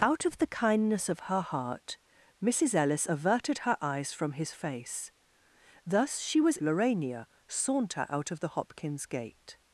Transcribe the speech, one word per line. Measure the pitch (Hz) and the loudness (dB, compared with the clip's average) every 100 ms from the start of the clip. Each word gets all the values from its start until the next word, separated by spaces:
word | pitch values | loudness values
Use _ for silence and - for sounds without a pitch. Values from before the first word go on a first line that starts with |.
Out | 220 320 | 4 4
of | 349 - | 0 0
the | 320 | -2
kindness | - 226 214 214 214 - | 2 4 4 4 0 0
of | 175 - | -4 -2
her | 190 | -2
heart | 180 143 123 131 - - _ _ _ _ | -2 -4 -4 -8 -10 -16 _ _ _ _
Missus | 202 240 294 | 0 2 2
Ellis | 175 143 147 - | 4 2 2 0
averted | 151 170 233 - 277 | 0 2 2 0 -2
her | 240 226 | 0 0
eyes | 147 139 139 | -2 -2 -6
from | - 151 | -4 -4
his | 139 160 | -4 -8
face; | - 160 127 120 - - _ _ _ _ _ - - | -6 -6 -6 -8 -10 -12 _ _ _ _ _ -20 -16
thus | - 196 277 - | 0 0 2 -4
she | - 311 | 0 4
was | 320 - | 4 4
Lorania | 151 165 247 208 135 120 113 _ _ | 2 2 2 2 -2 -6 -12 _ _
saunter | - - 269 214 147 - | -4 0 2 0 -2 -2
out | 143 - | -2 -2
of | 170 | -4
the | 160 | -2
Hopkins | - - - 151 143 - | -4 -6 -8 -6 -6 -4
gate. | 131 113 _ - - _ | -6 -6 _ -20 -20 _